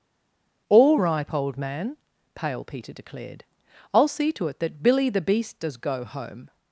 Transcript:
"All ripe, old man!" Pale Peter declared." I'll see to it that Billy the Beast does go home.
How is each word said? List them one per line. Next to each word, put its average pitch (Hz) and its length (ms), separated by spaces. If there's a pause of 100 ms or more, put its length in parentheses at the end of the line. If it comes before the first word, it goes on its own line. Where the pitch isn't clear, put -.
(680)
"All 269 320
ripe, 160 360
old 139 240
man!" 147 400 (380)
Pale 131 280
Peter 131 300
declared." 113 500 (500)
I'll 262 140
see 294 240
to 185 160
it 139 140
that 151 200
Billy 262 280
the 196 100
Beast 196 400
does 151 160
go 127 300
home. 117 460 (200)